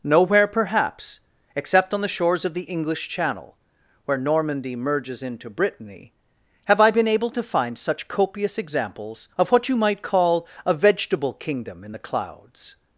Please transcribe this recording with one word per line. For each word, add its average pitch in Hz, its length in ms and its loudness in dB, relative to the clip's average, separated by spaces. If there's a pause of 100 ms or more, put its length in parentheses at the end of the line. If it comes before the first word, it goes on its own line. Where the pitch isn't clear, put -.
Nowhere, 180 440 4
perhaps, 202 720 -2 (360)
except 185 380 2
on 202 80 -4
the 202 60 -4
shores 175 360 0
of 165 120 -4
the 180 80 -6
English 160 440 -4
Channel, 120 500 -4 (480)
where 139 120 0
Normandy 139 580 0
merges 131 460 -4
into 123 260 -10
Brittany, 107 680 -6 (520)
have 202 160 4
I 220 80 8
been 220 180 2
able 220 220 0
to 233 140 -4
find 120 340 -2
such - 300 -4
copious 202 500 -2
examples 117 680 -6 (100)
of 180 140 2
what 240 180 4
you 262 60 2
might 208 260 0
call 170 460 2 (180)
a 185 80 2
vegetable 156 600 2
kingdom 104 500 -8
in 104 100 -14
the 110 80 -12
clouds. 101 760 -8 (200)